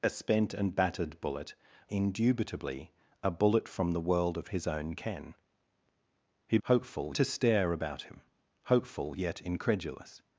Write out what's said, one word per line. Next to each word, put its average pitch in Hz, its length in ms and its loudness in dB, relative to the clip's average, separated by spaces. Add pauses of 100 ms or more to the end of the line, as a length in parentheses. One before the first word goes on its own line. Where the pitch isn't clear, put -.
A 113 60 2
spent 110 460 0
and 98 200 -2
battered 87 460 0
bullet, 71 320 -4 (380)
indubitably 98 1000 0 (320)
a 95 60 4
bullet 104 360 4
from 87 240 0
the 85 140 0
world 87 320 4
of 80 120 -6
his 90 180 -2
own 78 280 -2
ken. 78 400 -8 (1120)
He 113 160 4
hopeful 76 540 0
to 139 100 2
stare 101 500 2
about 78 300 -4
him, - 180 -18 (420)
hopeful 76 540 0
yet 87 240 -4
incredulous. 90 800 -4 (160)